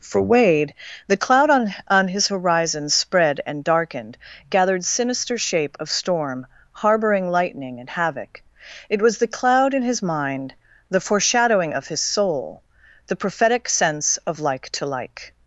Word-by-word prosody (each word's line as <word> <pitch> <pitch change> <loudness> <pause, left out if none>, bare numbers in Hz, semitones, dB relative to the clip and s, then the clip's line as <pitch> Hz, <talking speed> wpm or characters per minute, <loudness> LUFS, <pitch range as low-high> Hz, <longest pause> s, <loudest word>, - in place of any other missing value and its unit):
For 100 - -1
Wade, 155 - +4 0.3
the 195 0 +2
cloud 265 +7 +4
on 235 -8 +3
on 195 -1 +4
his 200 +2 +1
horizon 165 -6 -1
spread 155 0 +2
and 150 -1 -7
darkened, 165 -8 -2 0.3
gathered 185 -1 +1
sinister 245 +1 -1
shape 150 -9 -2
of 155 -1 -10
storm, 140 -8 -2 0.3
harboring 210 -4 +1
lightning 140 -9 -3
and 125 - -17
havoc. 165 -4 -5 0.5
It 215 0 -2
was 230 -3 +3
the 235 -1 0
cloud 260 +3 +2
in 270 - 0
his 240 -2 -2
mind, 140 -6 -4 0.3
the 190 -1 0
foreshadowing 210 -4 +2
of 135 - -6
his 160 -3 -4
soul, 205 -1 -2 0.4
the 190 -2 -5
prophetic 225 +5 0
sense 150 -2 +2
of 165 -3 -5
like 140 -4 -4
to 150 - -5
like. 125 - -9
180 Hz, 150 wpm, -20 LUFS, 150-215 Hz, 0.5 s, Wade